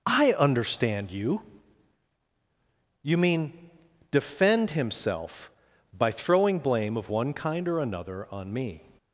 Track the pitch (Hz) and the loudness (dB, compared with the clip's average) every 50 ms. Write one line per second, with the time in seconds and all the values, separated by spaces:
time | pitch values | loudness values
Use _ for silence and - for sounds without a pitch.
0 | _ - 233 262 294 269 - - 143 143 131 120 113 - - - 127 113 104 101 | _ 0 2 4 4 4 4 4 4 4 4 0 0 -2 -2 -2 0 -2 -2 -4
1 | 101 92 92 98 101 123 190 214 - - - - _ _ _ _ _ _ _ _ | -6 -6 -6 -4 -2 -2 -2 -4 -6 -14 -20 -20 _ _ _ _ _ _ _ _
2 | _ _ _ _ _ _ _ _ _ _ _ _ _ _ _ _ _ _ _ _ | _ _ _ _ _ _ _ _ _ _ _ _ _ _ _ _ _ _ _ _
3 | - 147 165 170 175 175 170 165 156 143 - - - - _ - _ _ _ _ | -2 0 2 4 4 4 4 2 -2 -4 -8 -16 -20 -20 _ -20 _ _ _ _
4 | _ _ - 143 - - - - 190 196 220 233 226 - 151 151 127 110 - - | _ _ 0 0 0 0 0 2 4 4 4 4 2 0 0 -2 -2 -2 -4 -2
5 | - 107 92 82 80 - - - - - _ _ _ _ _ _ _ _ - 92 | -2 -2 -2 -4 -6 -12 -14 -18 -20 -20 _ _ _ _ _ _ _ _ -2 0
6 | 120 113 110 - - - 180 185 202 202 190 170 135 139 123 113 107 107 113 113 | 0 0 0 -2 2 4 4 4 4 2 0 0 0 0 0 0 0 -2 -4 -6
7 | 101 - 107 110 120 143 147 - - 156 156 175 180 175 170 165 143 117 98 87 | -4 -2 -2 -2 -2 -2 -4 -4 -4 -4 -4 -2 -4 -2 -2 -2 -2 -4 -4 -6
8 | 85 92 92 95 - - 98 98 95 98 107 127 131 113 80 78 - - - _ | -8 -10 -10 -10 -10 -10 -10 -10 -8 -6 -6 -6 -6 -6 -8 -12 -20 -20 -20 _
9 | _ _ | _ _